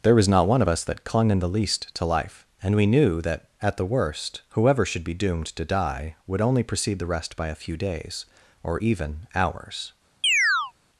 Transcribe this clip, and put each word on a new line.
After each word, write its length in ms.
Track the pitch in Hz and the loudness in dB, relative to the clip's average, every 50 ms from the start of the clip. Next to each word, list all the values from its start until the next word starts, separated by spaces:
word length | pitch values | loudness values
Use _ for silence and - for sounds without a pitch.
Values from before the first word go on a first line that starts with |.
| - | 6
There 120 | 110 120 | 6 6
was 140 | 113 98 98 | 6 6 6
not 180 | 98 92 82 | 6 6 6
one 160 | 92 123 135 | 4 4 4
of 80 | 107 87 | 4 2
us 160 | 82 - - | 0 -2 -2
that 180 | - - - | -6 -6 -8
clung 280 | _ - - 113 113 110 | _ -2 0 2 4 4
in 100 | 101 92 | 4 2
the 80 | 90 87 | 0 0
least 440 | 92 110 107 92 - - - - _ | 0 -2 0 -2 -2 -6 -6 -12 _
to 100 | - 90 | -4 -2
life; 420 | 82 82 78 - - - - - _ _ _ | 0 0 0 -2 -4 -12 -20 -20 _ _ _
and 140 | - 98 104 | -2 2 4
we 100 | 104 104 | 4 4
knew 340 | 101 113 147 151 101 82 82 | 6 6 4 4 4 2 0
that, 260 | 80 82 80 - - _ _ _ | -2 -4 -4 -4 -8 _ _ _
at 160 | - 101 - | -2 -2 -2
the 80 | - 95 | -2 -4
worst, 580 | 92 120 131 95 76 76 - - - - - _ _ | -2 0 0 0 -2 -4 -6 -12 -12 -12 -14 _ _
whoever 340 | - 113 110 127 139 127 95 | -2 2 4 4 4 4 0
should 180 | - - 87 | -2 -2 -6
be 100 | 80 85 | -6 -6
doomed 340 | 82 90 104 95 87 82 80 | -4 -2 0 0 0 -2 -4
to 180 | - - - 80 | -6 -8 -8 -4
die, 500 | - 98 98 90 73 67 65 76 78 - _ _ | -2 -2 -2 0 -2 -4 -6 -8 -10 -12 _ _
would 160 | - 92 95 | -6 -2 0
only 220 | 107 123 131 127 | 2 2 2 2
precede 380 | 113 - 104 - - 110 101 92 | 0 0 -4 -4 -2 -4 -2 -4
the 120 | 90 85 | -2 -2
rest 220 | 87 82 - - - | -2 -4 -4 -8 -8
by 140 | - 82 80 | -6 -6 -6
a 140 | 78 - | -6 -8
few 140 | - - 82 | -8 -8 -6
days, 480 | 80 95 98 87 78 - - - - - _ _ _ _ _ _ _ | -4 -4 -4 -4 -6 -8 -10 -12 -12 -14 _ _ _ _ _ _ _
or 160 | - - 85 | -6 -4 -4
even 500 | - 104 113 110 90 80 73 76 78 85 - - | 0 0 0 0 0 -4 -8 -8 -10 -14 -6 -2
hours. 600 | 95 92 80 - - - - - - - - _ _ _ _ _ _ - - - - - - - 1077 988 988 _ _ _ _ _ | -2 -2 -2 -2 -8 -14 -14 -12 -12 -12 -14 _ _ _ _ _ _ 0 2 2 2 2 0 0 -2 -4 -6 _ _ _ _ _